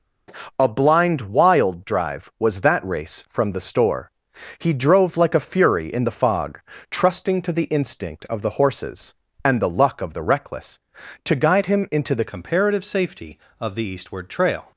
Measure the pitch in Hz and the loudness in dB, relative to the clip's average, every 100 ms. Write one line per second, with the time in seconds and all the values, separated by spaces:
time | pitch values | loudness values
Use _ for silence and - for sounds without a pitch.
0 | _ _ - - - - 131 110 139 165 | _ _ -20 -20 -10 0 0 4 4 4
1 | 175 156 101 113 180 170 101 87 - 98 | 2 0 0 4 6 6 2 -2 -4 -2
2 | 80 71 - _ 113 98 139 175 95 85 | -2 -8 -14 _ -2 2 0 0 -4 -6
3 | 78 - - - 104 90 - - 110 65 | -6 -14 -8 -2 -2 -2 -4 2 2 0
4 | - _ _ - - - 170 139 139 190 | -8 _ _ -20 -20 -4 -2 0 4 4
5 | 185 165 170 160 - 185 165 92 80 123 | 4 2 2 2 -2 2 4 2 -2 -2
6 | 117 - 120 92 73 - _ - - - | -2 0 0 0 -4 -10 _ -20 -10 0
7 | 180 175 - 185 180 165 165 151 139 - | 0 0 -2 -2 -2 -4 -2 -2 -2 -6
8 | 85 78 - 110 104 - 139 - 69 - | -10 -10 -10 -4 -4 2 0 0 -10 -10
9 | - _ _ _ 135 123 95 87 135 - | -16 _ _ _ 0 2 0 2 0 0
10 | 87 82 82 143 - - - - _ - | -8 -6 0 0 -2 -12 -12 -18 _ -20
11 | - - - 143 151 190 185 202 196 151 | -20 -12 -2 0 2 2 2 -2 0 -4
12 | 135 120 110 92 - 170 208 202 185 196 | -2 -2 -2 -8 -4 0 0 -2 -4 -4
13 | 175 - 80 - _ _ 113 101 107 92 | -4 -6 -16 -16 _ _ -8 -4 -6 -6
14 | - 95 90 - 180 85 - | -10 -12 -10 -2 0 -2 -10